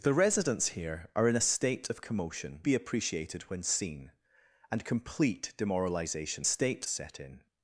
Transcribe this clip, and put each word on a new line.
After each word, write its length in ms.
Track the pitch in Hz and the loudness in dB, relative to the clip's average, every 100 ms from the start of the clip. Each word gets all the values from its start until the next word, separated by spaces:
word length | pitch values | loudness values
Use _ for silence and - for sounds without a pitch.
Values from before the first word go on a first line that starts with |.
The 120 | 143 | 4
residents 540 | 139 202 208 160 110 - | 6 6 4 2 0 -2
here 420 | - 82 82 - | -2 -4 -6 -2
are 140 | - 117 | 4 6
in 60 | |
a 120 | 117 - | 6 4
state 440 | - 127 131 - | 2 2 0 -4
of 100 | 117 | -6
commotion 600 | - 107 82 - 71 73 | -2 -2 -2 -6 -10 -4
be 140 | 120 | 2
appreciated 680 | 127 - 120 - 82 80 87 | 2 2 -2 0 -2 -4 -8
when 200 | - 90 | -8 -6
seen, 480 | 85 - 95 73 67 _ _ _ _ _ - | -2 -2 -2 -6 -14 _ _ _ _ _ -4
and 140 | 113 | -4
complete 720 | - 120 - - 147 - - - | 0 -2 -2 2 2 2 -8 -4
demoralization 880 | 104 92 92 87 82 80 78 - - | 0 2 2 0 -2 -4 -6 -4 -2
state 440 | - 131 - - | 0 0 -2 -6
set 320 | - - - | -6 -8 -12
in. 240 | 67 65 _ _ | -14 -16 _ _